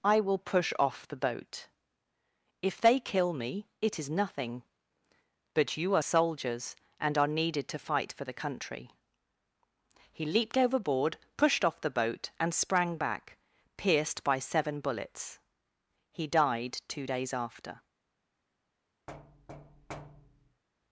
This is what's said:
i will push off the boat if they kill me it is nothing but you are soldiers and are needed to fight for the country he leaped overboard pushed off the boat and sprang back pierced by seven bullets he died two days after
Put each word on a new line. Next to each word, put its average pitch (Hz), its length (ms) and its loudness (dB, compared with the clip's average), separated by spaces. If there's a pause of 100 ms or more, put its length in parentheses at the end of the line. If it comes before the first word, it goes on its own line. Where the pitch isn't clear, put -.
i 208 160 6
will 196 180 2
push - 420 0
off - 280 2
the - 80 -8
boat - 520 -4 (920)
if 185 200 -2
they 247 200 6
kill 180 340 0
me 147 320 -4 (160)
it 214 160 0
is 143 100 -6
nothing 139 540 -2 (920)
but 147 220 2
you 180 180 0
are 160 80 4
soldiers 151 760 0 (240)
and 151 180 0
are 143 100 4
needed 156 420 -2
to 147 100 -8
fight - 340 -2
for - 100 -10
the 127 100 -8
country - 580 -8 (1200)
he - 140 -6
leaped 208 320 0
overboard 190 600 2 (180)
pushed - 280 4
off 175 180 2
the 156 80 -2
boat 117 500 -2
and 170 140 0
sprang 175 440 0
back 127 400 -6 (400)
pierced 156 460 0
by 135 160 2
seven 147 420 -2
bullets - 580 -6 (720)
he 160 160 -4
died 127 600 2
two 139 180 -8
days 131 300 -2
after 123 480 -6 (3000)